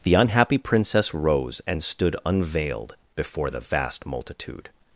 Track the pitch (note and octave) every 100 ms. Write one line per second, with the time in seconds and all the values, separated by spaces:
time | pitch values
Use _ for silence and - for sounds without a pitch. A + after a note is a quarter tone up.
0 | F#2 - A#2+ A#2 A#2+ C#3 - A2+ G#2+ G#2+
1 | - D#2 D#2 C#2+ B1+ - - E2+ - -
2 | F2+ - E2 F#2+ E2+ D#2+ D2+ A1+ A1 -
3 | _ - - - C#2+ B1 - D2 B1+ -
4 | - B1+ - - - - - _ _